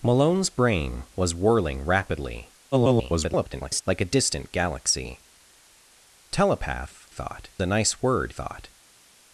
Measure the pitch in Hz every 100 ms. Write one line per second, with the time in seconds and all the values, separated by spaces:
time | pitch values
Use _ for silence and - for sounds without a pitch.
0 | 120 123 151 185 185 - 123 92 67 62
1 | - - 90 85 101 117 80 67 71 95
2 | 95 78 65 57 57 - _ 135 120 120
3 | - 85 85 175 - 67 67 - - 92
4 | 92 135 - 71 67 90 87 67 - -
5 | 60 62 _ _ _ _ _ _ _ _
6 | _ _ _ - 196 135 - 62 65 -
7 | - - 65 - - - 90 104 104 -
8 | 127 117 64 - - - - _ _ _
9 | _ _ _